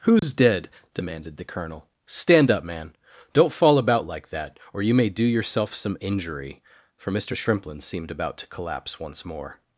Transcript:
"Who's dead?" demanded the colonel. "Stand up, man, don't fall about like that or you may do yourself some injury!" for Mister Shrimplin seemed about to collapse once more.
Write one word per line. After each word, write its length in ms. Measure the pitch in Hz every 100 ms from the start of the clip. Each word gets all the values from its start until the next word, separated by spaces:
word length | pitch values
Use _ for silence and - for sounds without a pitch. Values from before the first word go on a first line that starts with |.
"Who's 320 | - 226 156
dead?" 340 | - 123 95 - _ _
demanded 420 | - 90 80 78 76
the 60 |
colonel. 440 | 87 95 82 78 _ _ -
"Stand 420 | - - 165 131
up, 140 | 98
man, 320 | 82 82 80 _ _ - _
don't 180 | 139 165
fall 260 | - 160 143
about 300 | 117 120 80
like 240 | 80 _
that 280 | 80 76 _ -
or 80 | 101
you 140 | 104
may 140 | 123 110
do 140 | 95
yourself 520 | 117 117 107 117 107
some 240 | - 104 92
injury!" 640 | 98 101 85 73 67 - _ _ _ _
for 140 | -
Mister 240 | 101 -
Shrimplin 480 | - - 104 78 76
seemed 260 | - 90 80
about 280 | 80 82 -
to 100 | -
collapse 540 | - 85 71 - -
once 240 | 78 69
more. 340 | 90 78 71 - _